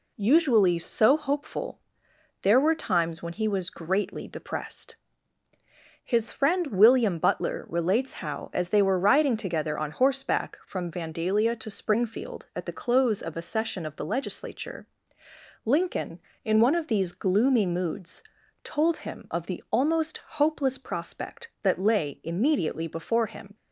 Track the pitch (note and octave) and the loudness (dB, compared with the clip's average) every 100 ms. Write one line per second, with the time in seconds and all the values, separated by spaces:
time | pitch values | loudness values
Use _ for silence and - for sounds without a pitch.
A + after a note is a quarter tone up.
0 | _ - G3+ D#4+ D#4+ A3+ F#3 E3+ - - | _ -4 4 4 4 4 4 2 -2 2
1 | A3 D4+ - C#4 - - - - _ _ | 4 4 0 -2 -2 -6 -6 -10 _ _
2 | _ _ _ _ F#3+ A#3+ D4+ D#4+ - F3+ | _ _ _ _ 4 4 4 -2 0 0
3 | E3 E3 E3+ E3 G#3+ G3 F3 - D#3+ F#3+ | 0 -6 -8 -2 0 0 -4 -8 -2 -2
4 | F#3+ D#3+ - D#3 - - - - - - | -2 -6 -8 -10 -6 -6 -4 -6 -6 -10
5 | _ _ _ _ _ _ _ _ _ _ | _ _ _ _ _ _ _ _ _ _
6 | - A#3 A3+ - C#4 F#4 D4+ F#3+ A3 C4 | -2 0 0 0 0 2 0 6 6 6
7 | A3 E3 F3+ - - - - E3+ E3+ A3 | 2 2 0 0 -4 -4 -4 -2 2 0
8 | C4+ - D#3+ C#3+ - - F3+ G#3 G3 F#3 | 0 -6 -6 -6 -4 -4 2 2 4 2
9 | F#3+ C#4 D4+ A3 F3+ D#3+ D3+ D3 D3+ - | 4 4 2 0 -2 -2 -2 -4 -6 2
10 | C4+ C4 - D#3 - - - F#3 F3 F3 | 2 2 0 -2 -2 -12 -8 -6 -4 -4
11 | D#3+ D#3+ E3+ G3+ A3+ A3+ A3+ - - A3 | -6 -2 0 2 0 -2 -4 -4 0 0
12 | A#3 - - - - - - - - B3+ | 0 -4 -8 -10 -8 -8 -8 -6 0 2
13 | B3+ G#3 E3 D#3+ - A3 A3+ F#3+ D#3 - | 2 0 -2 -6 -4 -2 -4 -6 -6 -6
14 | D#3 A#3+ A3 - - - - - - _ | -4 -2 -2 -4 -6 -10 -10 -10 -14 _
15 | _ _ - - - _ - D4 F4+ E3+ | _ _ -20 -20 -20 _ 0 2 2 -2
16 | D3+ F3 _ _ - A3 A#3+ E4+ D#4+ G#3 | -4 -10 _ _ 0 4 4 2 0 0
17 | F3+ - F#3 F#3+ C4 B3+ F#3 F3 F3+ F3 | 0 -2 0 2 4 2 2 0 -2 -4
18 | F3 - - _ _ _ - - D#4+ D#4+ | -6 -8 -10 _ _ _ -6 0 0 0
19 | - - - F3 E3+ F3+ _ A3+ D4 E4 | -6 -10 -6 -6 -4 -8 _ 0 2 2
20 | D#4 - - - D#4 D#4 C4+ - - F3 | 0 -4 -12 0 0 2 -2 -2 -4 -6
21 | E3+ - - - - _ - - G3 A3 | -4 -6 -8 -10 -18 _ 0 2 2 0
22 | D3 C#3 - E3+ C4+ C#4 D#3+ - E3 E3 | -2 -6 -6 0 2 2 -2 -4 -6 -6
23 | - A#3 A3 - - - _ | -2 -2 0 -6 -14 -20 _